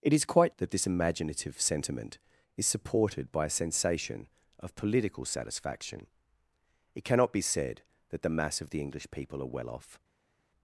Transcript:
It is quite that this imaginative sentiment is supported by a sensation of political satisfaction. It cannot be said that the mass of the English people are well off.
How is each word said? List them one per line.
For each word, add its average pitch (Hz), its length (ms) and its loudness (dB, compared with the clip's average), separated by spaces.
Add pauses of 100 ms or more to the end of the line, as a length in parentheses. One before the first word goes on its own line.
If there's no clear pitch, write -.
It 147 120 6
is 151 120 4
quite 170 340 6
that 92 100 0
this - 160 0
imaginative 85 720 0
sentiment 69 600 -2 (360)
is - 120 -2
supported 104 680 0
by 78 140 2
a 76 40 -4
sensation 82 800 -2 (300)
of - 160 -12
political 107 500 0
satisfaction. 55 800 -8 (880)
It - 100 -12
cannot 123 280 4
be 98 80 0
said 69 400 -2 (300)
that 80 100 -8
the 85 80 -2
mass 78 320 0
of 73 80 -10
the 78 120 -4
English 71 280 -8
people 69 320 -8
are 64 120 -8
well 60 180 -6
off. - 280 -14 (640)